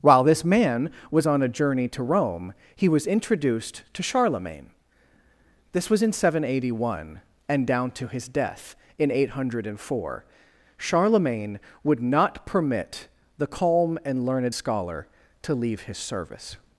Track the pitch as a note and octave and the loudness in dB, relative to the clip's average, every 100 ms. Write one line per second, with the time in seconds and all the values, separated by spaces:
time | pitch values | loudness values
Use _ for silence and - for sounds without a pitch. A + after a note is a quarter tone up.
0 | D3 C3 C3+ D#3 E3+ G#3 F#3+ A#2+ D#3 - | 10 8 8 4 4 4 4 2 -4 -6
1 | - D#3 D#3 C#3+ B2+ - D3 B2+ B2 - | 0 2 4 2 0 0 0 0 -2 -4
2 | B2 F#3+ B2+ E2+ F#2 - _ - F#3 D3+ | 0 0 0 -4 -10 -14 _ 0 2 4
3 | D3+ G#3 - G3+ C#3+ A2+ - - - - | 2 -2 0 0 2 0 -4 -16 -16 -8
4 | - C4 A#3+ A2+ F2 D2+ C2 _ _ _ | -2 2 2 0 -6 -12 -20 _ _ _
5 | _ _ _ _ _ _ _ F3+ - G#3+ | _ _ _ _ _ _ _ -6 0 2
6 | A3 - F3+ D#3+ C3 C3 B2 A2+ A#2+ E2+ | 2 2 0 2 -2 -2 -2 -2 -2 -4
7 | D#2 D#2 _ _ - C#3+ B2+ B2 B2+ - | -8 -16 _ _ -2 -2 0 0 -2 -6
8 | C3 C#3 B2 A#2 G2 - - - _ - | -8 -8 -6 -4 -4 -6 -20 -20 _ -2
9 | C#3+ B2+ C3+ C3 C3 A#2 G#2+ G#2 - C3 | 0 2 0 -2 -4 -4 -6 -10 -6 -6
10 | D#2 A1 _ _ _ _ _ - - E3+ | -4 -10 _ _ _ _ _ -12 0 2
11 | G3+ A3 D3+ A2+ G#2 G2+ - - D3 C#3 | 4 2 2 -2 -6 -12 -16 -6 0 0
12 | B2 C#3+ G#3 - - G3 D3+ A2+ - - | 2 2 2 -2 -4 -2 0 -2 -4 -14
13 | - _ _ - D3 - F3 E3+ E3+ E3 | -18 _ _ -6 -6 -2 0 2 2 -2
14 | C#3+ C3 B2 C3 B2 A2+ - G#2+ F2 D#2 | -4 -2 0 0 -2 -4 -4 -4 -4 -8
15 | - _ _ _ - C3+ A#2 G#2+ - G2 | -12 _ _ _ -6 -2 -2 -4 -8 -12
16 | - G#2 E2 - - - _ | -8 -8 -8 -12 -16 -20 _